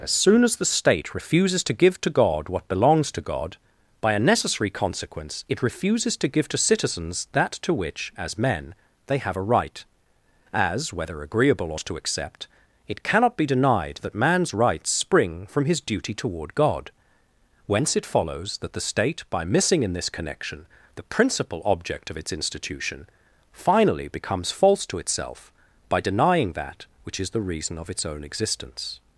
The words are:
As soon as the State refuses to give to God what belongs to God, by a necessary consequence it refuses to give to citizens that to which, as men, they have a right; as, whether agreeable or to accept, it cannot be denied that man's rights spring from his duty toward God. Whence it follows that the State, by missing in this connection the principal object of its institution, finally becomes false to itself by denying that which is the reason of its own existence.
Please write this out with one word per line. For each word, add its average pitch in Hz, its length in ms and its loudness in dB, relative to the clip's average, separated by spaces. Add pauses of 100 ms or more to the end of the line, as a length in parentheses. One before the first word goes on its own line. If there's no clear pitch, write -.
As - 80 -8
soon 220 340 6
as 233 120 2
the 185 100 -6
State - 480 2
refuses 180 500 2
to - 100 -2
give 185 280 4
to - 80 -2
God 87 400 2
what 90 180 -4
belongs 139 440 4
to - 100 -6
God, 76 360 -6 (440)
by 107 120 4
a 104 60 2
necessary 135 520 2
consequence - 760 -6
it - 140 -4
refuses 208 560 0
to - 100 0
give 147 220 0
to - 80 -4
citizens - 760 0
that 156 180 2 (100)
to - 100 -2
which, 95 460 -4
as 87 220 -6
men, 90 340 -2 (320)
they 139 140 -2
have 95 180 -4
a 95 60 -2
right; 98 420 0 (680)
as, 104 400 0
whether 82 300 -6
agreeable 104 500 2
or 78 80 -6
to - 180 -6
accept, - 540 -8 (400)
it - 140 -8
cannot 233 340 2
be 160 80 2
denied 127 560 2
that 107 220 -2
man's 175 300 2
rights 113 380 2
spring 95 560 2
from 143 160 -2
his 151 160 0
duty 107 340 -4
toward 85 420 -8
God. 104 360 0 (760)
Whence 107 300 0
it - 100 0
follows 85 520 -2
that - 160 -10
the - 80 -6
State, - 480 -2
by 85 160 -2
missing 160 380 2
in 92 100 -2
this 85 160 -4
connection 78 560 -10 (320)
the - 60 -14
principal 170 600 0
object 87 460 -2
of 78 80 -10
its - 160 -6
institution, - 720 -8 (480)
finally 156 560 2
becomes 90 420 -4
false 196 360 4
to 92 120 -6
itself - 540 -8 (340)
by 92 140 2
denying 123 500 2
that 71 340 -10 (180)
which - 140 -10
is 95 120 -4
the 113 140 -2
reason 82 360 -6
of 82 100 -10
its - 160 -6
own 73 200 -8
existence. - 760 -6 (180)